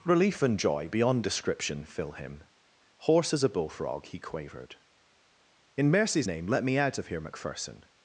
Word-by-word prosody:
Relief 175 +2 +4
and 125 -7 +3
joy 75 -2 0
beyond 120 +2 +3
description 75 -7 -2
fill 75 - -7
him. 70 +1 -13 0.6
Hoarse 160 +1 +4
as 150 -3 +2
a 135 - +6
bullfrog, 75 - -5
he - - -11
quavered: 70 -5 -11 1.0
"In 145 +1 +5
Mercy's 210 - +4
name 85 -3 -4
let 110 - +1
me 130 +1 +2
out 140 -2 +2
of - - -6
here, 85 -2 -5
Macpherson!" 80 0 -9
120 Hz, 165 wpm, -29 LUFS, -, 1.0 s, a